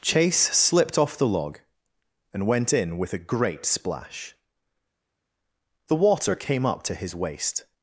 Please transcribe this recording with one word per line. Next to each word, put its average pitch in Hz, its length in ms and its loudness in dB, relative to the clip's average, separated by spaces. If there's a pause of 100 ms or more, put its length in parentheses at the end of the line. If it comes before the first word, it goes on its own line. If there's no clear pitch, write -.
Chase - 480 2
slipped - 480 2
off 147 200 2
the 135 100 2
log 78 320 -2 (720)
and 98 140 -2
went 120 260 2
in 87 240 0
with 90 160 -4
a 95 60 -6
great 95 460 -2
splash. - 680 -6 (1500)
The 156 60 4
water 170 400 2
came 131 300 -2
up 113 180 0
to - 120 -6
his 87 200 -8
waist. 85 500 -6 (180)